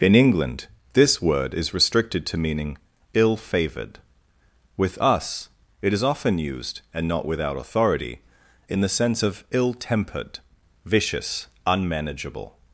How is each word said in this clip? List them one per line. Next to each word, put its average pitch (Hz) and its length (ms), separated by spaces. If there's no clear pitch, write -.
In 95 140
England, 95 500
this - 280
word 69 320
is 85 220
restricted 92 500
to - 100
meaning 76 440
ill 110 240
favored; 76 640
with 95 260
us - 480
it 101 100
is 104 120
often 131 340
used 67 440
and 82 140
not 85 160
without 73 320
authority 67 640
in 95 120
the 98 80
sense 117 340
of 98 260
ill 123 240
tempered, - 640
vicious, - 600
unmanageable. 76 920